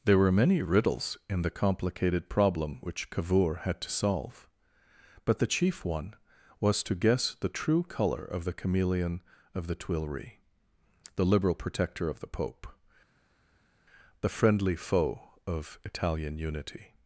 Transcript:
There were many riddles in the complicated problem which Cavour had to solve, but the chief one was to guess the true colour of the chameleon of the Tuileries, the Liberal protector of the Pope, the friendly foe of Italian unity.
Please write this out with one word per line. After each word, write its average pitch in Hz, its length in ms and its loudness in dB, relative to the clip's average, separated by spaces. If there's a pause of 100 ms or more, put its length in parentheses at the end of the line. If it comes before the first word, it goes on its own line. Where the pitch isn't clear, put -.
There 101 140 6
were 95 140 6
many 127 320 4
riddles 82 520 2 (140)
in 92 140 0
the 85 80 0
complicated 90 760 0
problem 78 540 0
which - 300 -10
Cavour 85 540 2
had 90 160 -4
to - 80 -10
solve, - 600 -4 (760)
but 113 120 2
the - 80 2
chief - 400 -2
one 82 300 -4 (440)
was 104 240 2
to - 120 -2
guess 110 400 2
the - 180 -6
true 165 300 0
colour 90 420 -2
of 87 180 -6
the 90 100 -2
chameleon 90 680 0 (320)
of 85 140 -6
the 85 80 -2
Tuileries, 78 640 -6 (760)
the 92 80 2
Liberal 92 300 4
protector - 540 -4
of - 120 -6
the - 80 -10
Pope, - 400 -8 (1500)
the 104 120 -2
friendly 101 400 4
foe 80 480 -2 (240)
of 80 380 -6
Italian 80 540 -4
unity. 78 560 -8 (120)